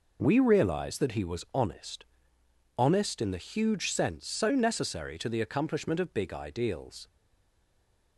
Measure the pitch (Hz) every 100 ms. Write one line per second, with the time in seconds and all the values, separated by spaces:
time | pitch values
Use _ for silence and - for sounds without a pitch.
0 | _ _ 113 233 254 202 104 76 71 -
1 | 139 107 85 87 - 135 113 - - -
2 | - _ _ _ _ _ _ - 131 190
3 | 202 - 101 90 - 214 220 214 - -
4 | 139 76 - - 220 277 226 - - 87
5 | 71 80 123 113 110 139 156 156 - 165
6 | 180 - 92 71 73 92 120 78 65 -
7 | - _ _ _ _ _ _ _ _ _
8 | _